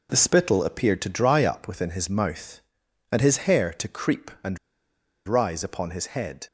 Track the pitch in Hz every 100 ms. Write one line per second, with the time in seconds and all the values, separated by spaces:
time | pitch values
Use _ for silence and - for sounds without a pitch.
0 | _ 131 - 180 - 95 78 - 117 92
1 | 101 90 123 151 107 - - 95 87 87
2 | 90 101 98 78 - - _ _ _ _
3 | _ 117 139 139 - 165 87 - 107 -
4 | - 139 - - 98 90 _ _ _ _
5 | _ _ - 120 107 82 - - 87 87
6 | - 135 92 69 -